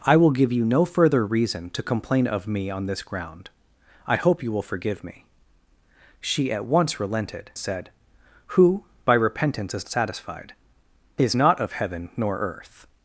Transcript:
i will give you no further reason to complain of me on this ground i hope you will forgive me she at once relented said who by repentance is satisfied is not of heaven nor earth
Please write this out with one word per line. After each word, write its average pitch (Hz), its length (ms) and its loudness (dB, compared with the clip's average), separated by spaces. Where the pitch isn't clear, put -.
i 147 140 6
will 165 140 6
give 131 200 2
you 120 140 0
no 131 200 4
further 151 400 2
reason 101 460 -2
to - 120 -8
complain 127 440 0
of 101 200 -4
me 101 220 -4
on 95 160 -6
this 95 180 -6
ground 85 460 -12
i 120 80 2
hope 170 260 2
you 120 100 -4
will 107 100 -2
forgive 101 420 -6
me - 220 -16
she - 320 -2
at 107 140 -4
once 156 340 2
relented 101 580 -6
said 92 320 -8
who 185 360 4
by 123 100 4
repentance 113 600 -2
is 95 140 -8
satisfied - 680 -6
is 120 180 2
not 139 280 2
of 104 120 -4
heaven 87 440 -6
nor 104 220 -2
earth - 480 -8